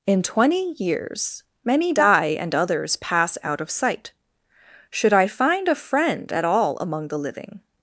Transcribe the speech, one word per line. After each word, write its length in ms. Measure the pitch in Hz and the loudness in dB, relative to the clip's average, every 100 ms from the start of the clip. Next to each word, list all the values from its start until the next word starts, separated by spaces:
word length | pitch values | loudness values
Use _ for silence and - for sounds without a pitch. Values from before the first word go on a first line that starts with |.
| - | 2
In 160 | 196 | 0
twenty 500 | 180 - 262 359 370 320 | 2 2 2 2 -2 -4
years 640 | 180 156 - - - - _ _ | -2 -2 -4 -8 -10 -10 _ _
many 300 | 233 285 349 | 0 0 2
die 460 | 302 247 175 156 156 | 4 6 4 2 -2
and 160 | 170 | -2
others 420 | 147 175 156 156 - | 0 0 -2 -2 -6
pass 400 | - 170 170 - | -2 0 0 -2
out 180 | 156 147 | -6 -6
of 100 | 156 | -6
sight; 420 | - 254 180 - _ _ _ _ _ - - _ | -2 -2 -2 -10 _ _ _ _ _ -20 -20 _
should 220 | - 220 | 0 4
I 140 | 202 190 | 6 4
find 420 | - 262 370 359 | 2 0 2 0
a 60 | |
friend 560 | 294 - 269 320 156 90 | -2 0 0 0 -2 -4
at 140 | 165 | -2
all 320 | 165 208 180 - | 0 2 2 -2
among 300 | 180 156 151 | -4 -4 -4
the 100 | 151 | -6
living? 420 | 143 - - 196 _ _ | -6 -8 -16 -18 _ _